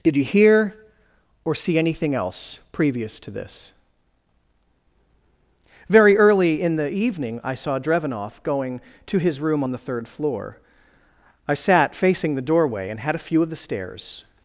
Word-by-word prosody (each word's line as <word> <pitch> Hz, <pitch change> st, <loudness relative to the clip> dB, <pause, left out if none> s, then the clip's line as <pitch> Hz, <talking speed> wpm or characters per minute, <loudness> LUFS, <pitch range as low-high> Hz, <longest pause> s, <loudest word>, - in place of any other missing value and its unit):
"Did 160 Hz, -, +3 dB
you 140 Hz, -, +3 dB
hear 215 Hz, +6 st, +5 dB, 0.7 s
or 160 Hz, -1 st, -1 dB
see 170 Hz, +1 st, -1 dB
anything 160 Hz, -3 st, 0 dB
else, 90 Hz, -6 st, -5 dB
previous 125 Hz, -8 st, -2 dB
to -, -, -15 dB
this?" -, -, -12 dB, 2.2 s
"Very 210 Hz, 0 st, +8 dB
early 190 Hz, -7 st, +5 dB
in 170 Hz, -2 st, 0 dB
the 150 Hz, -2 st, -2 dB
evening 175 Hz, -, -3 dB
I 130 Hz, -, -4 dB
saw 135 Hz, +1 st, -4 dB
Drevenoff 135 Hz, -8 st, -3 dB
going 130 Hz, -4 st, -4 dB, 0.3 s
to 195 Hz, -, 0 dB
his 170 Hz, -5 st, -1 dB
room 155 Hz, -2 st, -1 dB
on 130 Hz, -1 st, -3 dB
the 125 Hz, -, -6 dB
third 120 Hz, -2 st, -8 dB
floor; 150 Hz, +4 st, -6 dB, 0.9 s
I -, -, +3 dB
sat 155 Hz, +5 st, +3 dB
facing 175 Hz, -5 st, +1 dB
the 135 Hz, 0 st, -6 dB
doorway 150 Hz, -, 0 dB
and 110 Hz, 0 st, -9 dB
had 155 Hz, +5 st, -2 dB
a 165 Hz, -, -8 dB
few 165 Hz, -1 st, +2 dB
of 165 Hz, -, -2 dB
the 160 Hz, -, -9 dB
stairs." 95 Hz, -10 st, -9 dB
155 Hz, 160 wpm, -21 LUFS, 130-170 Hz, 2.2 s, Very